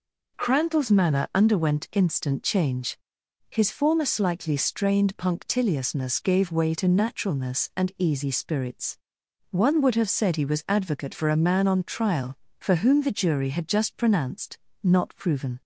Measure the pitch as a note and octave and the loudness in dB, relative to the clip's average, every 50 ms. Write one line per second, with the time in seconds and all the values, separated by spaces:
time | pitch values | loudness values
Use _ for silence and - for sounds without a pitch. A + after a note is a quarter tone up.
0 | _ _ _ _ _ _ _ - - - B3+ D4 D#4+ E4 - D#4 C4+ - G#3 G3 | _ _ _ _ _ _ _ -6 -2 0 2 2 2 2 0 0 2 4 2 4
1 | F3+ E3 C#3+ C#3 C#3 - - F#3+ G#3 A3 A3 F3 D#3+ D3+ D3 D3 - _ - G3+ | 4 2 2 0 -2 0 2 2 4 4 2 2 2 0 0 -2 -4 _ 0 0
2 | F#3 E3+ - - - C#3+ C#3 - - - - G3 E3 C3+ B2+ B2+ B2 - - _ | 0 0 -2 -4 -2 -2 -4 -2 -4 -2 0 0 0 0 -2 -4 -6 -8 -10 _
3 | _ _ _ _ _ _ _ _ _ _ - A3 G#3+ - - - C#4+ D4+ D#4+ E4 | _ _ _ _ _ _ _ _ _ _ -2 -2 -2 -2 0 0 0 2 2 2
4 | D4 - - - G3+ F3+ E3+ F3 - D#3 D3 C#3 - - - - G3+ G3 G3+ G3+ | 0 -2 -2 -2 0 -2 -2 -4 -4 -4 -2 -2 -2 -4 -4 -2 0 0 2 2
5 | G3+ F#3+ - - - F#3 F3 - - - - B3 B3 A3 D#3+ C3+ B2+ - - C#3 | 0 0 -2 -2 -2 -2 -2 -4 -6 -4 -2 0 0 0 0 -2 -2 -4 -4 -4
6 | C3 B2+ - - _ G3 F#3 F#3 G3 F3 E3 E3 D#3+ D#3+ D#3+ - - F3+ F3+ G3 | -4 -4 -6 -4 _ 0 0 0 0 0 0 0 0 0 0 0 2 2 4 2
7 | G#3+ A#3 - - - G3+ D3+ C3+ B2+ B2+ B2 - - - _ - F#3 F#3 - - | 2 0 -4 -6 -4 -4 -2 -2 -2 -4 -4 -4 -6 -6 _ -2 -2 -2 -2 -2
8 | F#3 D#3+ D3 C3+ C#3 C#3 B2+ - - - D#3+ C#3 B2+ B2 - _ - - - _ | 0 0 0 0 -2 -4 -4 -4 -4 -4 -4 -2 -2 -4 -6 _ -10 -10 -10 _
9 | _ _ _ _ _ _ _ _ _ _ - F3 G#3 C#4 D#4+ D#4+ C4+ C4 - A3+ | _ _ _ _ _ _ _ _ _ _ 0 2 2 2 2 2 2 2 2 2
10 | A3+ F#3+ - - A3 F#3 D#3+ D#3+ C#3+ C#3 D3+ D3+ - - G3+ G#3 F#3+ F#3 D3+ - | 0 0 -2 -2 0 0 0 0 0 -2 -2 -4 -2 -2 -2 -2 0 -2 -4 -4
11 | - C3+ - - D#3 D3+ D3+ D#3 E3 F3 F#3 F#3+ G3 G3 F#3+ F#3 F3+ - - - | -4 -10 -6 -2 0 0 2 2 2 2 2 2 2 2 2 0 -2 -4 -4 -2
12 | A#3 G#3 F3 C#3 B2 B2+ C3+ _ - - _ _ - - F#3 D#3+ F#3 B3+ C#4 D4 | 0 0 0 0 -2 -4 -8 _ -20 -20 _ _ 0 0 2 4 4 4 4 4
13 | C4 C#4+ G#3 - - E3+ D3+ C#3 C3+ C3+ C#3 E3+ D#3+ - - G#3 A3 - _ - | 2 0 -4 0 0 0 2 2 0 -2 -2 -4 -4 -2 0 0 0 -2 _ 0
14 | A#3 A3+ G#3 E3+ C3+ B2+ F3+ - - - - _ _ - - _ - F3+ F3+ F#3 | 2 2 2 2 0 -2 -6 -10 -14 -16 -16 _ _ -20 -20 _ 2 4 4 4
15 | F3 - - _ - F3+ D3+ C3 C#3 B2+ B2 B2+ _ | 2 -2 -8 _ 0 0 0 0 -2 -4 -6 -6 _